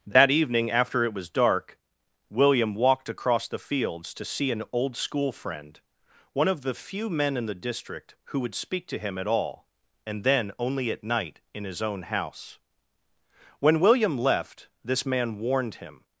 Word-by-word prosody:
That 135 +6 +8
evening, 120 -7 +3
after 125 0 +3
it 115 -2 -1
was 95 -3 -7
dark, - - +1 0.5
William 120 -2 +4
walked 130 +3 +3
across 115 0 0
the - - -6
fields 85 -12 -3
to - - -8
see 140 -2 -1
an 110 -2 -3
old 125 0 -1
school 140 -2 -1
friend, 75 -8 -10 0.5
one 150 +5 +3
of 190 -6 0
the 130 0 -2
few 205 - -6
men 145 -5 0
in 120 - -2
the 105 -2 -4
district 120 +6 -7
who 140 - -3
would 120 -2 -4
speak 180 -1 -3
to - - -5
him 100 -3 -5
at 95 +2 -4
all, 115 +1 -1 0.4
and 105 -1 -6
then 130 -6 +3
only 125 -1 -1
at - - -7
night 110 -8 -2
in 105 -1 -8
his 95 0 -6
own 105 -4 -3
house. - - -5 1.0
When 155 +3 +5
William 210 - +5
left, 130 +3 -1
this 130 +2 0
man 125 -5 -1
warned 120 0 -1
him - - -16
120 Hz, 180 wpm, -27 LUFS, 110-140 Hz, 1.0 s, That